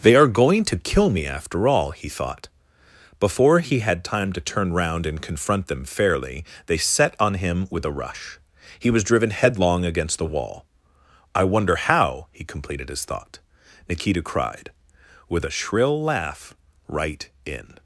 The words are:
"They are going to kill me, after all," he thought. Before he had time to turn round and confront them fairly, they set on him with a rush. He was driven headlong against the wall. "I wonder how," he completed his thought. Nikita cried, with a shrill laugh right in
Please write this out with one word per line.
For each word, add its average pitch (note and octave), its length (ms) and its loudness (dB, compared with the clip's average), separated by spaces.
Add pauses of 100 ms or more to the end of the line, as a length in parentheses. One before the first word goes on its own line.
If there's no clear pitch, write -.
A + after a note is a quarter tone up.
"They A#2 140 10
are D3 120 8
going C3+ 380 4
to G2+ 120 -2
kill F#3+ 340 2
me, D#2 160 -2
after D#2 400 -4
all," F2 240 2
he - 180 -12
thought. - 380 -8 (720)
Before C3 400 6
he D3+ 200 0
had F#2 240 -2
time G2 300 -4
to - 80 -6
turn F#2 320 -2
round E2+ 320 -2
and D#2 160 -6
confront G2 460 -4
them C2+ 180 -6
fairly, C#2+ 580 -2 (220)
they E2+ 120 0
set - 420 0
on G#2 160 2
him F#2 340 -2
with E2 160 -4
a D2+ 60 -4
rush. - 480 -10 (400)
He A#2+ 100 2
was A2+ 140 4
driven A2+ 260 2
headlong F2+ 560 2
against D#2+ 320 -2
the D#2+ 140 -4
wall. A#1+ 340 -8 (680)
"I F#2 80 4
wonder F#2+ 320 2
how," E2 560 0
he - 120 -16
completed C#2+ 460 -10
his - 160 -8
thought. - 340 -10 (480)
Nikita F2+ 360 0
cried, - 480 -6 (580)
with E2 160 -2
a D2 120 -6
shrill C#3 440 0
laugh A#2+ 540 -6 (320)
right D2+ 420 -6 (160)
in C2+ 400 -12